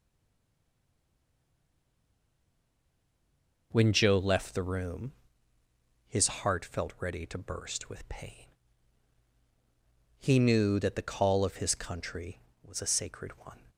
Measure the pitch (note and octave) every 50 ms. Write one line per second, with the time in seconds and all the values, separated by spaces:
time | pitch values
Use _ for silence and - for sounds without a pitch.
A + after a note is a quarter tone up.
0 | _ _ _ _ _ _ _ _ _ _ _ _ _ _ _ _ _ _ _ _
1 | _ _ _ _ _ _ _ _ _ _ _ _ _ _ _ _ _ _ _ _
2 | _ _ _ _ _ _ _ _ _ _ _ _ _ _ _ _ _ _ _ _
3 | _ _ _ _ _ _ _ _ _ _ _ _ _ _ - A#2 A2+ A2 G2+ -
4 | A2+ G#2 G2 F#2+ F2+ G2 F#2+ F#2 - - - G2 F2+ F2+ F#2 F#2 F2+ F2+ E2+ E2+
5 | G#2 C3+ - _ _ _ _ _ _ _ _ _ _ _ _ _ _ _ _ _
6 | _ _ - G#2+ F2 - - - - G#2 F#2 E2+ - - - G#2+ F2+ F2 - -
7 | - F2+ F2 E2 E2 - - F#2+ G2 - F2 E2+ E2 - - - - - - -
8 | - - - - - - - - - _ _ _ _ _ _ _ _ _ _ _
9 | _ _ _ _ _ _ _ _ _ _ _ _ _ _ _ _ _ _ _ _
10 | _ _ _ _ - - C3+ B2+ B2 A#2+ A2+ A2 G#2 G2+ G2+ G2+ G2+ F#2+ - -
11 | - - - - G2+ G2 G2 G2 G2 F2+ - - G2+ F#2 - - - - F2+ E2+
12 | - - - F2+ E2+ F2 F2+ - - _ _ _ _ G#2 F2+ - G2+ - - -
13 | G#2 F#2+ - - F#2+ F#2+ - - - - - - - - _